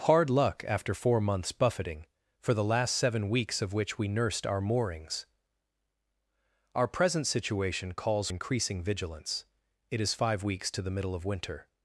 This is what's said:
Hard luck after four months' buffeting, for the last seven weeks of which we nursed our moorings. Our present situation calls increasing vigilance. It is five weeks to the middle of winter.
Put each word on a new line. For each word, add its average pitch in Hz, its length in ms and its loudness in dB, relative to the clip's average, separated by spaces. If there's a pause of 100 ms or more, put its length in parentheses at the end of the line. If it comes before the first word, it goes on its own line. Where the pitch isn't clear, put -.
Hard 156 260 6
luck 127 360 2
after 101 280 0
four 120 260 4
months' 101 300 0
buffeting, 85 560 -2 (320)
for 123 160 2
the 104 80 2
last 117 340 2
seven 113 320 0
weeks 117 320 0
of 95 100 -2
which 104 280 -2
we 104 80 2
nursed 107 400 0
our 101 120 0
moorings. 98 680 -2 (1500)
Our 127 140 2
present 165 400 2
situation 98 680 -2
calls 104 360 0
increasing 95 540 -2
vigilance. 85 640 -4 (420)
It 117 100 -2
is 104 140 0
five 110 300 0
weeks 101 300 -2
to 98 100 -4
the 92 80 -4
middle 95 240 -2
of 87 100 -6
winter. 92 460 -6 (140)